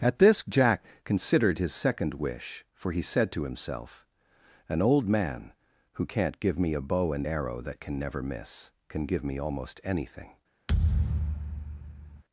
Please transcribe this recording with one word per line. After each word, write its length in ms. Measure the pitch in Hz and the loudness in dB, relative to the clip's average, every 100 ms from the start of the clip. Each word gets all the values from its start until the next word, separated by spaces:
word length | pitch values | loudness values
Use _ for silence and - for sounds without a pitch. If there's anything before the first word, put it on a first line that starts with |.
At 160 | 123 - | 2 6
this 260 | 202 214 - | 6 6 2
Jack 340 | 139 123 98 - - | 4 4 4 -2 -20
considered 560 | - 101 - 156 107 82 | -2 0 4 4 4 4
his 140 | 85 | 0
second 420 | - 135 - 80 | 0 -2 0 -2
wish, 500 | 65 71 60 - - _ | 0 -4 -4 -12 -16 _
for 180 | _ 95 | _ -2
he 120 | 85 | -2
said 280 | 80 - 107 | 0 0 0
to 100 | - | 0
himself,' 640 | 69 64 - 60 58 - _ _ _ _ _ _ - | -4 -4 -6 -8 -10 -18 _ _ _ _ _ _ -4
An 140 | 82 | 2
old 260 | 107 147 101 | 4 4 4
man 460 | 107 85 60 55 _ _ _ _ | 2 0 -4 -12 _ _ _ _
who 120 | - 87 | -6 -2
can't 320 | 113 82 - | 0 -2 0
give 180 | 101 80 | -2 2
me 160 | 85 | 0
a 80 | 76 | 0
bow 320 | 67 90 87 | -2 0 0
and 140 | 71 | -2
arrow 360 | 71 78 64 60 | -2 -2 -4 -6
that 180 | 62 69 | -8 -10
can 180 | - 69 | -6 -6
never 240 | 71 67 | -4 -4
miss, 480 | 65 60 - - - _ _ | -6 -8 -10 -16 -18 _ _
can 180 | 78 73 | -6 -2
give 180 | 85 | -2
me 140 | 69 67 | -2 -4
almost 420 | 73 69 65 - | -4 -6 -8 -10
anything.' 560 | 92 90 64 - - _ _ _ - - - - - - - - - - - - - - - - _ | -4 -4 -4 -12 -20 _ _ _ -2 2 4 2 0 0 -2 -4 -8 -10 -12 -14 -16 -18 -20 -20 _